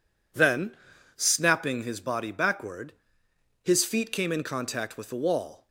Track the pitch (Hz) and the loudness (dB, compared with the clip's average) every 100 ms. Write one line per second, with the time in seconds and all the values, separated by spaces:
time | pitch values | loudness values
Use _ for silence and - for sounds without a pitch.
0 | _ _ _ 127 151 127 208 - - - | _ _ _ 4 4 4 -4 -10 -20 -20
1 | - - - - 170 160 147 123 117 107 | -20 -2 0 4 4 4 2 -4 -4 -6
2 | 127 117 110 98 185 196 104 90 143 _ | -2 -2 -4 0 0 0 -8 -10 -12 _
3 | _ _ _ _ _ _ - 180 - 226 | _ _ _ _ _ _ 2 2 2 0
4 | 220 - 180 160 143 135 123 123 110 - | -2 -2 -2 -2 -2 -4 -4 -6 -6 -8
5 | 104 123 160 156 82 - _ | -8 -2 0 0 -2 -12 _